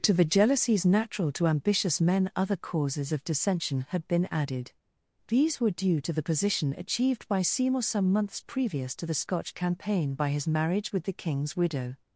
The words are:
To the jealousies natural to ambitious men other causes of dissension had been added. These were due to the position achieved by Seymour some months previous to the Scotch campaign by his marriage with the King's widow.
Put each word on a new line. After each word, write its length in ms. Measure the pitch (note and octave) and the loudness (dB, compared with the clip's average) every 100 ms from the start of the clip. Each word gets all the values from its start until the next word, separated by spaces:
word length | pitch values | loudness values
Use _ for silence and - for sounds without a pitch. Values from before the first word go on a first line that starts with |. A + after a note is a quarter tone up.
To 100 | - | 2
the 120 | F3 | 4
jealousies 580 | D#3+ G3 A3 C4+ - G#3 | 4 4 4 2 2 2
natural 480 | F3+ G#3 A3 - D#3 | 4 4 2 -2 -4
to 120 | - | 2
ambitious 560 | E3+ D3+ G3+ G3+ F3+ - | 2 2 0 0 0 2
men 300 | E3+ F#3+ F#3 | 2 2 0
other 200 | - F#3+ | 0 -2
causes 560 | G3 - E3 C#3+ D3 C#3 | -2 -2 -2 -2 -4 -4
of 120 | D3+ | -4
dissension 640 | - D3+ - F3+ - C3+ C3 | -2 -2 0 -2 -2 -4 -2
had 180 | F3+ - | -6 0
been 180 | F3 F3+ | 0 0
added. 400 | E3 C#3+ B2+ B2 _ _ _ _ _ - | -2 -2 -4 -8 _ _ _ _ _ -2
These 340 | A#3+ D#4+ - | 2 2 2
were 80 | A3+ | -2
due 320 | F3+ F#3+ D#3+ | 2 2 2
to 100 | - | 0
the 120 | D#3 | -4
position 520 | D#3+ D#3 G3+ - C#3 - | 0 0 0 0 -2 -2
achieved 500 | F3+ - C4 B3+ - | -6 0 0 0 -2
by 140 | F#3+ | -2
Seymour 400 | F#3 - B3+ B3+ | 0 0 0 0
some 280 | A#3 G#3+ F#3 | 0 0 2
months 320 | G3+ G#3 - - | 2 0 -6 -8
previous 480 | C4 B3 C#3+ C3 - | -2 -2 -2 -4 -6
to 100 | |
the 120 | D#3+ | -4
Scotch 400 | D#3+ - F3 - | -4 -2 -4 -4
campaign 580 | - F3 F3 G3+ G3 C#3+ | -4 -2 -2 -2 0 0
by 160 | C#3 D3 | 0 0
his 180 | D3 D3+ | 0 0
marriage 460 | D#3 D#3+ F#3+ - | 0 2 0 0
with 120 | F#3 | -4
the 80 | F3 | -4
King's 440 | - E3 C#3 D3 - | -4 -2 -2 -2 0
widow. 380 | F3 C3+ B2 C3 _ | 0 0 -6 -8 _